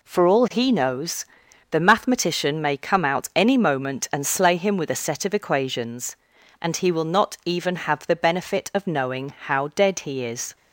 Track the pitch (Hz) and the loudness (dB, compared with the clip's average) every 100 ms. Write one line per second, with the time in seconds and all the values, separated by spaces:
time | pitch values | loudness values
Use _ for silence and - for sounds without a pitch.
0 | _ - 175 214 240 220 262 202 131 127 | _ 4 6 6 4 2 2 2 2 -2
1 | 165 - - _ _ _ _ 160 180 220 | -6 -8 -12 _ _ _ _ 2 4 4
2 | - 254 175 - 143 156 151 143 - 196 | 4 0 0 0 -2 -2 -2 -4 0 0
3 | 143 135 - 160 214 262 180 135 135 135 | 2 -2 0 2 4 4 4 2 -2 -6
4 | - 147 143 - 180 175 196 196 151 127 | -4 -4 -4 2 2 2 0 -2 -2 -4
5 | - 143 196 202 - 147 131 131 117 120 | -4 -4 -4 -4 -2 -2 -2 -4 -6 -8
6 | - - _ _ _ _ 165 160 185 165 | -12 -14 _ _ _ _ -6 0 0 0
7 | 160 185 - - 175 175 180 175 - 151 | 0 0 0 -4 -6 -4 -4 -4 -4 -4
8 | - 170 165 180 - 196 - 196 190 147 | -2 0 2 0 -2 -4 -2 -4 -2 -2
9 | 127 131 139 - - 139 143 - 196 185 | -2 -6 -8 -12 -4 -2 -2 2 2 2
10 | 151 135 120 117 - - _ | -8 -6 -6 -6 -10 -14 _